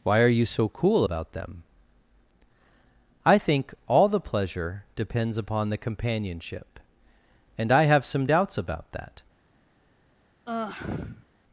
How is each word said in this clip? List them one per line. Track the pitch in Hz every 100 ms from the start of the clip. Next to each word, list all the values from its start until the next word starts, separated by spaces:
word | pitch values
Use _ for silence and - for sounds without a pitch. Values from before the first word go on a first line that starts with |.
Why | 104 107
are | 120
you | 117 117
so | - 110
cool | - 185 220
about | 98 82 82
them?" | - 87 87 - _ _ _ _ _ _ _ _ _ _ _ _ _ _ _
"I | 160 202
think | - 143 - - -
all | 127 202
the | 202
pleasure | - 107 95 90 85 98 -
depends | - 107 120 113 110
upon | 104 110 107
the | 104
companionship, | 123 107 120 113 101 85 - - - - _ _ _ _ _ _ _ -
and | 113
I | 131
have | 151 147
some | - 143
doubts | 131 156 196 -
about | 82 80 -
that. | - - - _ _ _ _ _ _ _ _ _ _ _ _ 240 226 214 - - - - - _ _ _